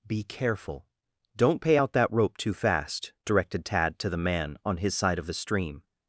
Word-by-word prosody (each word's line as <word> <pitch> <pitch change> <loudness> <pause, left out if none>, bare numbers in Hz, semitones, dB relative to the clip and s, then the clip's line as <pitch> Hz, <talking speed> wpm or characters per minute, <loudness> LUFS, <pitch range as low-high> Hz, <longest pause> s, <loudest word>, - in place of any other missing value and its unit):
"Be 110 -1 -3
careful. 105 - -4 0.5
Don't - - +4
pay 160 -2 +6
out 140 -2 +3
that 120 -4 +4
rope 110 -3 +2
too - - -2
fast," - - -1
directed - - +1
Tad 80 -1 0
to 100 - -2
the 90 - -4
man 85 -4 -2
on 100 -4 -1
his 100 +1 -1
side 90 -3 +1
of 85 - -10
the 85 - -5
stream. 85 -9 -3
95 Hz, 195 wpm, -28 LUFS, 85-110 Hz, 0.5 s, pay